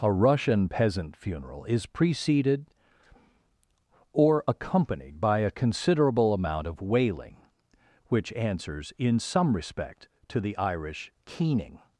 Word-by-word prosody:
A 105 - +4
Russian 115 -1 +4
peasant 95 -6 -1
funeral 75 -11 -9
is 115 +1 0
preceded 145 -3 +1 1.4
or 150 0 +5
accompanied 75 - -1
by 105 +3 +3
a 105 -1 +1
considerable 125 - +3
amount 80 -5 -3
of 85 +4 -9
wailing, 110 - 0 0.7
which - - 0
answers 90 -10 -5
in 120 -2 +2
some 175 - +2
respect 80 - -9 0.2
to - - -3
the 105 0 -4
Irish 80 -6 -5
"keening." 150 - -3
110 Hz, 115 wpm, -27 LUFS, 90-135 Hz, 1.4 s, or